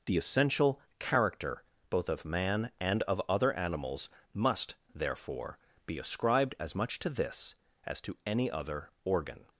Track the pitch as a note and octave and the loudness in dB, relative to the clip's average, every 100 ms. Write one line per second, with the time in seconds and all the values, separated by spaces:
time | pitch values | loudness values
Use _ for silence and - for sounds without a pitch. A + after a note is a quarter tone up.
0 | - F2 - C3 C#3 - C#3+ C3 _ _ | 2 2 4 4 4 4 2 2 _ _
1 | - C3 G#2 - C#2+ B1 _ _ _ F#2 | 0 2 2 0 -6 -6 _ _ _ 0
2 | E2+ D#2 D#2+ F2 F#2 G#2 A2+ _ F#2 G#2+ | 0 -4 -2 -2 0 0 -2 _ 0 2
3 | - F#2+ - G2 B2+ - F2 D#2+ C2 C#2 | 2 0 2 2 2 2 -2 -2 -4 -6
4 | - - _ G2 B2 A2 - - _ E2+ | -8 -14 _ 0 2 2 -4 -10 _ -4
5 | D2 C2 - C2 A#1+ - _ _ - D#2 | -2 -2 -6 -6 -6 -10 _ _ -8 -4
6 | - - A#2 B2+ C3+ - D#2+ F#2+ A#2 - | -4 0 2 4 2 -2 -4 -2 -2 -2
7 | F3 B2+ D2 - - - _ _ - - | -4 -2 -2 -2 -8 -10 _ _ -8 -6
8 | - - G#2 A2 B2+ D#2 D2 D2 - _ | -6 -6 -2 0 0 -2 -4 -6 -8 _
9 | F2+ F#2 C#2+ A1+ - | 0 2 0 -12 -20